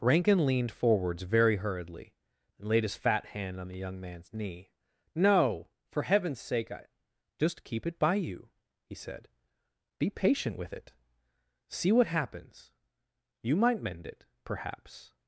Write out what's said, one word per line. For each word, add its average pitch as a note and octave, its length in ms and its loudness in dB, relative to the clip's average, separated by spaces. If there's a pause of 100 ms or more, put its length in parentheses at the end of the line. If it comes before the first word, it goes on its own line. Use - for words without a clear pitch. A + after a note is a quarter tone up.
Rankin E3+ 460 4
leaned B2+ 240 2
forwards F#2 520 2
very A2 340 4
hurriedly, F2+ 580 -8 (420)
and G#2 100 -10
laid A2 160 4
his G#2 120 -4
fat - 320 0
hand F#2+ 320 -8
on F#2 80 -8
the F#2 100 -10
young F#2 240 -6
man's F2+ 320 -12
knee. F#2+ 380 -8 (420)
"No, E3+ 560 2 (200)
for D3 140 -2
Heaven's E3+ 380 0
sake A#2 300 -4
I - 160 -12 (500)
Just - 260 0
keep - 220 -6
it E3+ 140 -6
by E3 160 2
you," D3+ 360 -6 (320)
he - 120 -14
said. - 340 -12 (720)
"Be F#3+ 100 0
patient - 480 0
with F#2 160 -8
it. - 200 -14 (720)
See - 240 0
what A3+ 160 6
happens. - 640 -8 (680)
You B2+ 160 2
might A3+ 240 2
mend F#2 260 -6
it, - 180 -14 (200)
perhaps. - 680 -8 (140)